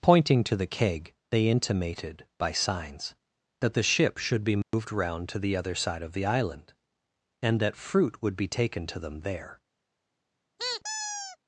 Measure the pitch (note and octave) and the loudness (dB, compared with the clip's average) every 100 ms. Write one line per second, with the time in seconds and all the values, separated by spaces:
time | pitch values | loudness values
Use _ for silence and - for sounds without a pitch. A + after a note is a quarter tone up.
0 | - F3 D#3 C3 A2+ G2+ F#2 - A2 E2 | 10 8 8 4 4 0 -2 0 0 0
1 | D#2+ _ _ A2+ A2 A#2 - F#2+ E2+ F2 | -10 _ _ 2 4 2 2 -2 -2 -6
2 | D#2+ D#2+ - _ E2+ - - F2+ D#2 C#2+ | -10 -12 -20 _ -2 0 -2 -2 -6 -12
3 | - _ _ _ _ _ A#2+ A#2 G#2 - | -14 _ _ _ _ _ 0 2 0 2
4 | D#3 - - A#2 G#2 G2+ - A2+ A2 G#2 | 2 0 -2 0 2 0 0 -4 -2 -2
5 | F2 E2+ F2 G#2 G2 F#2+ F2+ F2 - E2+ | -2 -2 -6 -4 -2 -2 -2 -4 -4 -4
6 | E2 F#2 G2 B2 G2+ D#2 - _ _ _ | -6 -4 0 0 0 -6 -18 _ _ _
7 | _ _ _ _ A#2 A2+ G#2 - - F#3+ | _ _ _ _ 0 2 0 -2 0 2
8 | C#3+ - G#2+ F#2+ G2 - A#2+ F2 E2 E2 | 2 0 -4 -2 -4 0 -2 -2 -8 -8
9 | D#2+ D2+ F#2 F2 - - _ _ _ _ | -8 -8 -6 -6 -10 -18 _ _ _ _
10 | _ _ _ _ _ _ B4 A#4 G#5 A5 | _ _ _ _ _ _ -8 -6 -8 -8
11 | G#5 G#5 G5 F#5 | -8 -10 -12 -16